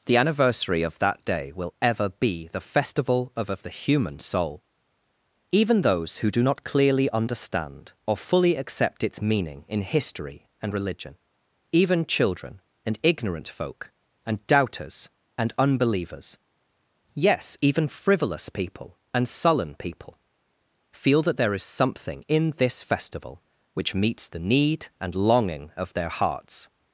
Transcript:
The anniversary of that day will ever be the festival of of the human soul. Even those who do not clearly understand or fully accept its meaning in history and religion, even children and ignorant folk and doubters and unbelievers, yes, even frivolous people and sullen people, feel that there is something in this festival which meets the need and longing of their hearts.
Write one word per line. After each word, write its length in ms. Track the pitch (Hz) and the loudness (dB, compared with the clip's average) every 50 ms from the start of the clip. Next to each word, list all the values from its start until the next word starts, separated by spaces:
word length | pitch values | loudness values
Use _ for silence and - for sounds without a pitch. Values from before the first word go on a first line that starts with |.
| _ | _
The 120 | - 120 | 4 4
anniversary 640 | 120 127 160 156 143 135 127 117 - - - 90 82 | 4 4 4 2 2 2 2 2 0 -2 0 0 0
of 160 | 82 82 - _ | 0 -2 -2 _
that 240 | 101 98 - - _ | 0 0 0 -2 _
day 280 | - 92 80 69 69 76 | -2 -2 -2 -4 -6 -8
will 200 | 92 90 87 _ _ | -8 -8 -8 _ _
ever 280 | 120 120 117 - 104 98 | 0 0 2 0 -2 -4
be 380 | - _ 131 113 90 82 80 | 0 _ 0 0 0 -2 -8
the 140 | 82 - 95 | -8 -8 -10
festival 680 | - - - 147 139 - - - 131 - 127 123 123 127 _ | -10 -2 -2 -2 -2 0 -4 -2 0 2 0 0 0 -4 _
of 140 | 117 107 95 | -8 -4 -4
of 120 | 98 - - | -6 -8 -8
the 60 | 85 | -14
human 500 | - - - - 143 151 113 78 71 73 | -14 -6 0 0 2 2 0 -2 -6 -8
soul. 420 | - - - 92 87 76 73 - _ _ _ _ _ _ _ _ _ _ _ _ _ _ _ _ _ _ | -8 -2 -2 0 -2 -2 -4 -12 _ _ _ _ _ _ _ _ _ _ _ _ _ _ _ _ _ _
Even 300 | - 208 220 202 233 214 | 2 2 4 4 4 4
those 360 | 151 117 95 85 82 80 - | 4 4 2 2 0 -6 -6
who 140 | - - 107 | 0 0 2
do 100 | - 117 | 2 2
not 220 | 123 131 139 - _ | 2 2 0 -2 _
clearly 460 | - - 139 139 139 135 135 135 135 | 0 2 4 4 4 4 2 2 0
understand 800 | - 113 113 113 123 - - - - 87 78 71 69 69 - - _ _ _ | 0 0 -2 -2 -2 -4 -4 -2 -4 -4 -4 -4 -12 -16 -20 -20 _ _ _
or 100 | - 104 | -4 -4
fully 400 | - - - - 180 180 175 165 | -4 0 0 2 4 4 2 2
accept 480 | 135 139 - - - 123 - - _ 117 | 0 -4 -6 -2 -2 -2 -2 0 _ -4
its 180 | 104 - - | -4 -2 -2
meaning 440 | 104 107 110 104 90 78 71 71 - | 0 0 2 0 0 -4 -8 -12 -10
in 140 | - 104 107 | -4 -4 -4
history 680 | 95 - - 151 - - - - 78 71 73 73 _ _ _ _ | -2 0 0 0 0 -2 -6 -6 -10 -10 -10 -14 _ _ _ _
and 120 | - 104 | -6 -4
religion, 440 | 98 101 98 98 87 _ - 69 71 _ _ _ _ _ _ _ _ _ _ _ | -4 -2 -4 -4 -6 _ -12 -18 -18 _ _ _ _ _ _ _ _ _ _ _
even 340 | - 165 190 175 180 170 160 | 4 4 4 4 2 0 0
children 560 | - - - 131 101 90 - - 65 92 95 _ _ _ _ _ | -2 0 2 2 0 0 -4 -8 -16 -16 -18 _ _ _ _ _
and 140 | 113 110 - | -6 -4 2
ignorant 460 | - 165 165 - 120 98 85 78 - | 2 2 2 2 -2 -4 -4 -4 -8
folk 440 | - - - 80 69 - _ - - _ _ _ _ _ _ _ | -12 -8 -8 -8 -8 -8 _ -18 -20 _ _ _ _ _ _ _
and 200 | 117 110 107 _ | -6 -6 -4 _
doubters 640 | - 147 143 135 - - - 76 71 - - - - _ _ _ _ _ | 4 4 4 4 2 -4 -12 -12 -12 -12 -14 -16 -16 _ _ _ _ _
and 160 | - 113 117 - | -4 -4 -2 2
unbelievers, 800 | - 131 143 135 120 120 117 107 92 85 - - 71 - - - _ _ _ _ _ _ _ _ _ _ _ _ _ _ _ _ | 2 2 2 4 2 2 2 2 0 -4 -6 -10 -12 -10 -10 -12 _ _ _ _ _ _ _ _ _ _ _ _ _ _ _ _
yes, 440 | 147 151 208 170 - - - - - | 0 2 2 2 2 -2 -4 -2 2
even 260 | - 143 139 165 156 | 0 2 2 2 -2
frivolous 640 | 143 - - - 196 196 175 151 107 78 78 - - | -2 -4 -2 2 2 2 2 2 -2 -2 -6 -8 -8
people 480 | _ 104 92 90 _ - - - - _ _ _ - | _ -6 -6 -6 _ -14 -16 -16 -16 _ _ _ 0
and 160 | 123 123 - | 0 0 0
sullen 460 | - - - 170 160 123 87 76 69 | -2 2 2 2 2 2 0 -4 -8
people, 420 | _ - 90 - _ - - _ _ _ _ _ _ _ _ _ _ _ _ _ _ _ _ | _ -8 -10 -8 _ -18 -20 _ _ _ _ _ _ _ _ _ _ _ _ _ _ _ _
feel 300 | _ - - 139 135 156 151 | _ -2 2 4 4 4 4
that 140 | 175 139 | 2 0
there 160 | - 123 104 101 | 0 0 0 2
is 100 | 95 - | 0 -2
something 600 | - - - 131 131 - - - - 73 69 - | -4 2 2 0 0 0 -6 -10 -10 -10 -10 -2
in 260 | - 151 156 160 160 139 | 0 0 2 2 0 0
this 260 | - 127 123 - - - | 0 0 0 0 -4 -2
festival 580 | _ 113 - - - - - - 60 69 - _ _ _ _ _ _ _ | _ -2 -2 -2 -6 -6 -10 -10 -12 -16 -16 _ _ _ _ _ _ _
which 200 | - - - - | -4 -4 -2 0
meets 320 | 95 101 117 110 - - | 0 0 0 0 -2 -6
the 120 | - - 82 | -6 -6 -6
need 480 | 82 95 120 143 147 147 156 156 - - _ _ | 0 2 2 4 4 2 0 -4 -8 -18 _ _
and 160 | - 90 87 | -8 -6 -2
longing 560 | 92 98 110 117 123 110 90 80 69 73 82 _ | 0 4 4 4 4 2 0 -4 -8 -12 -14 _
of 160 | 87 92 - - | -8 -8 -6 -4
their 160 | 90 85 82 | -6 -6 -6
hearts. 600 | - - 104 85 71 - _ - - - - - _ _ _ _ | -2 0 0 0 0 -4 _ -6 -6 -6 -6 -8 _ _ _ _